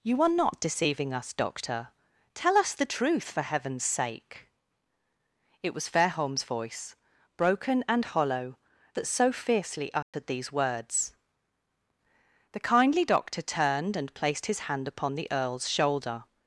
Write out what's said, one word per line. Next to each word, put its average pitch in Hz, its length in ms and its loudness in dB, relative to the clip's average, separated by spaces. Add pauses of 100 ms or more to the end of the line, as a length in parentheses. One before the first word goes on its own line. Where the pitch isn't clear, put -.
"You 247 180 2
are 330 80 6
not 339 300 2
deceiving 147 540 0
us, 123 180 -6
doctor? 117 580 -4 (440)
Tell 370 240 4
us 392 160 4
the 285 120 0
truth, 285 440 0
for - 120 -2
Heaven's 135 420 -2
sake." - 680 -4 (1120)
It 180 120 -2
was - 140 -6
Fairholme's 156 560 2
voice, - 520 -6 (420)
broken 202 500 2
and 233 180 2
hollow, 131 520 0 (360)
that - 120 -4
so 254 260 2
fiercely 190 600 -2
uttered 151 340 -4
these 127 260 -6
words. 127 640 -2 (1400)
The 202 80 -8
kindly 269 440 4
doctor - 380 0
turned 151 540 0
and 143 180 -6
placed 147 320 -2
his 214 140 -2
hand 135 260 -4
upon 139 280 -4
the 147 180 -6
earl's 127 360 -2
shoulder. 139 560 0 (220)